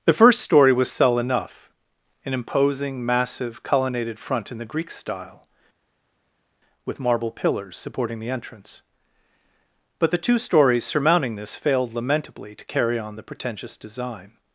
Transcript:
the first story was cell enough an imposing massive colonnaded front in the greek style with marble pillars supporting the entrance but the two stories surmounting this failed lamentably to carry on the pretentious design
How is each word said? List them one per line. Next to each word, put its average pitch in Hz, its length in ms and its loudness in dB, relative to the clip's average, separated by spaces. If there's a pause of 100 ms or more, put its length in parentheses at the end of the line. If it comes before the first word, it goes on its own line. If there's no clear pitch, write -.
the 160 80 6
first 233 280 6
story 139 320 8
was 123 180 2
cell 123 280 2
enough - 500 -4 (560)
an 135 80 -4
imposing 135 720 -2
massive 123 580 -2
colonnaded 123 560 0
front 120 320 -4
in 117 80 -10
the 117 60 -8
greek 156 260 -8
style - 560 -10 (1400)
with 120 140 -6
marble 120 300 0
pillars 110 460 -4
supporting 113 440 -6
the 113 100 -8
entrance 117 520 -10 (1160)
but 160 120 2
the 170 60 0
two 240 200 2
stories 131 480 4
surmounting 143 500 2
this 104 200 -8
failed 127 380 0
lamentably 120 640 -4
to - 100 -20
carry 120 320 0
on 107 200 -8
the 107 60 -12
pretentious 120 540 -8
design 107 540 -10 (240)